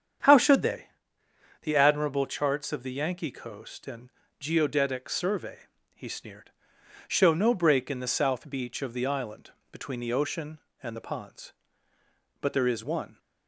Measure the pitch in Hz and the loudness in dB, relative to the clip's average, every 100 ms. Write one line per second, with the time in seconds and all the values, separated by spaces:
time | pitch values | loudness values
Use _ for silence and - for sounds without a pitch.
0 | _ _ - 285 - 262 120 101 - _ | _ _ 8 8 8 4 4 -2 -10 _
1 | _ _ _ _ _ _ 156 147 143 147 | _ _ _ _ _ _ 0 6 6 4
2 | 147 139 135 - 143 147 - 139 127 127 | -2 0 -2 0 -2 -2 -4 -6 -6 -4
3 | 156 180 147 - 117 104 113 - - 120 | -4 -4 -8 -8 -14 -12 -14 -14 -12 -12
4 | 123 _ _ _ 135 160 147 143 139 127 | -16 _ _ _ -2 0 2 2 0 -2
5 | - - 180 202 107 98 - _ _ _ | -6 -4 -2 -4 -6 -12 -20 _ _ _
6 | 120 - 110 101 - _ _ _ - - | -12 -10 -12 -16 -20 _ _ _ -20 -20
7 | - - 180 160 220 208 170 139 - 131 | -6 4 4 6 2 4 4 4 0 -6
8 | 127 - 139 131 135 135 120 - 131 120 | -4 0 0 0 -6 -6 -6 -6 -6 -4
9 | 127 143 117 107 - _ _ - - 123 | -2 -2 -6 -10 -18 _ _ -14 -8 -6
10 | 120 123 147 - 151 156 _ _ 123 113 | -2 -2 -2 -4 -8 -14 _ _ -10 -10
11 | - 139 101 - - _ _ _ _ _ | -8 -8 -10 -18 -20 _ _ _ _ _
12 | _ _ _ _ 143 139 127 113 120 160 | _ _ _ _ -2 2 2 0 -4 -6
13 | 107 - _ _ | -6 -14 _ _